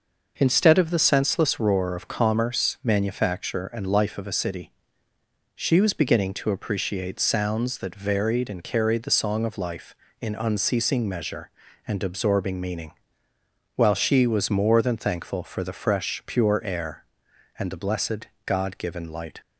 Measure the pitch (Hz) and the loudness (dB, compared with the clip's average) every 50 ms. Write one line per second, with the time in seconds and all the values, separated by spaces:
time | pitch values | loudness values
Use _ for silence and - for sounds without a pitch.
0 | _ _ _ _ _ _ _ - 143 131 - - - 165 156 185 170 160 175 160 | _ _ _ _ _ _ _ 2 2 2 2 6 6 6 6 6 4 2 0 0
1 | - - 151 135 139 - - - 160 - - - 113 104 98 95 92 90 90 90 | 2 4 2 2 2 0 0 0 0 0 0 0 2 2 2 2 0 -2 -4 -6
2 | - _ - - 120 110 110 110 113 120 120 - - - - _ - 120 107 101 | -8 _ 0 2 2 4 4 2 0 0 -2 -4 -4 -4 -4 _ 0 2 2 2
3 | 98 98 95 - 117 92 90 - - - - 92 92 - - 117 98 95 101 104 | 2 -2 0 0 0 0 0 -4 -6 -6 -6 -6 -6 -6 -6 -6 -2 2 2 2
4 | 107 98 - - 95 101 92 - - 110 92 90 87 - _ _ _ _ _ _ | 2 2 -2 -8 -8 -6 -6 -4 -4 -4 -6 -6 -10 -12 _ _ _ _ _ _
5 | _ _ _ _ _ _ _ _ _ _ _ - - - 165 180 208 214 - - | _ _ _ _ _ _ _ _ _ _ _ -8 0 4 4 4 4 2 2 0
6 | 147 - 123 107 98 95 95 - - 110 101 92 - - 107 95 - - 104 92 | 4 4 4 4 4 0 -4 -2 -2 -2 -2 -2 -2 -4 -4 -4 -2 -4 -4 -4
7 | 92 92 - - - - - 107 104 104 107 110 120 127 - - - 92 - 98 | -4 -6 -4 -4 -2 0 0 0 0 0 0 0 -2 -2 -4 -6 -8 -8 -8 -4
8 | 98 101 101 98 104 110 117 123 127 123 101 87 - - - 113 110 110 113 113 | -2 0 0 2 2 0 0 0 -2 -4 -6 -10 -8 -2 0 0 2 2 0 0
9 | 113 - - - - 104 104 110 113 113 - - 92 87 85 82 - - - _ | 0 -2 -2 -2 0 0 0 0 -2 -2 -2 -4 -4 -4 -6 -8 -12 -18 -20 _
10 | _ _ _ _ - 110 107 101 117 113 107 104 - - 131 117 - - 139 123 | _ _ _ _ -6 -4 -4 -2 0 0 0 0 0 0 0 0 0 0 0 0
11 | 113 101 95 87 82 - 85 82 82 _ _ _ - - - _ _ - 104 92 | -2 -2 -4 -4 -6 -8 -8 -10 -12 _ _ _ -20 -20 -20 _ _ -4 -4 -2
12 | 98 92 92 - - 107 101 101 95 98 92 92 90 90 90 82 82 80 - _ | -2 -4 -4 -2 0 2 2 2 0 0 -4 -2 -4 -4 -4 -6 -8 -10 -14 _
13 | _ _ _ _ _ _ _ _ _ _ _ _ _ _ _ - 120 107 101 - | _ _ _ _ _ _ _ _ _ _ _ _ _ _ _ 2 4 4 4 2
14 | - - 135 131 127 120 113 104 - - 101 98 101 110 113 117 110 127 117 110 | 2 2 4 4 4 4 2 0 0 0 0 2 4 4 4 4 4 2 -2 0
15 | - 107 90 87 - - - 90 87 - - - 90 92 92 - - 107 101 98 | -2 -2 -2 -2 -4 -4 -6 -6 -6 -6 -6 -6 -4 -4 -6 -2 0 0 0 2
16 | - - - - _ - - 123 113 104 104 104 - 101 92 87 82 78 - - | -2 -6 -8 -10 _ -2 0 2 4 4 2 2 0 -2 -4 -4 -4 -6 -8 -12
17 | _ _ _ _ _ _ _ _ _ _ _ - 98 92 90 85 98 98 107 101 | _ _ _ _ _ _ _ _ _ _ _ -4 -4 -4 -4 -4 -2 -2 -2 -2
18 | - - 113 104 - - _ _ _ - 98 92 95 95 92 _ - 87 85 87 | -2 -4 -4 -6 -8 -18 _ _ _ -2 0 0 0 -2 -4 _ -6 -6 -6 -6
19 | 85 82 80 82 85 80 - - _ _ _ | -8 -6 -6 -8 -8 -10 -12 -16 _ _ _